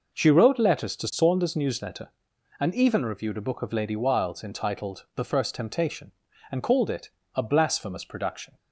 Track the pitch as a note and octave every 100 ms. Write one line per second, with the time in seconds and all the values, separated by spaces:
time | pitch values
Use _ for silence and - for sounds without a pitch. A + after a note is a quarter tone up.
0 | _ - D#3 D3 C4+ B3 G#3+ D3 G#2 -
1 | - - E3 F#3 F3 D#3 C#3 A#2+ G2 -
2 | - _ _ _ _ _ D3 F#3+ B3+ A3
3 | A#2+ G2+ A2 G#2 G#2+ B2 A2 A2 G#2+ G#2+
4 | B2+ A#2+ F#2 F2+ G#2 F#2+ G#2 G2+ G2+ F#2+
5 | _ - B2 C#3+ B2+ - A2+ - E3 -
6 | - _ _ _ - C3 - C4+ G3 F2+
7 | - _ _ - A2+ D3 D#3 - G#2 F2+
8 | - G#2+ F#2+ - - _ _